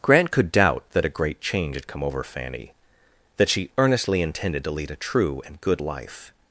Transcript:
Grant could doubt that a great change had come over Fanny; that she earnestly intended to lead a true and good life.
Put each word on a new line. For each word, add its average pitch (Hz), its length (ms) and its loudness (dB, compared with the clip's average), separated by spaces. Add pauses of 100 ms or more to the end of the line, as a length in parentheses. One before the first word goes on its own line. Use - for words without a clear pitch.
Grant 165 300 4
could 98 220 0
doubt 92 420 4
that 82 120 2
a 78 40 0
great 78 320 -4
change 80 340 -4
had 69 120 -10
come 71 160 -8
over 67 200 -4
Fanny; 64 500 -10 (640)
that 101 120 4
she 95 280 -2
earnestly 123 440 2
intended 80 420 -2
to 80 80 -4
lead 76 200 -6
a 73 40 -8
true 73 500 0
and 80 140 -18
good 85 220 0
life. 69 540 -10 (160)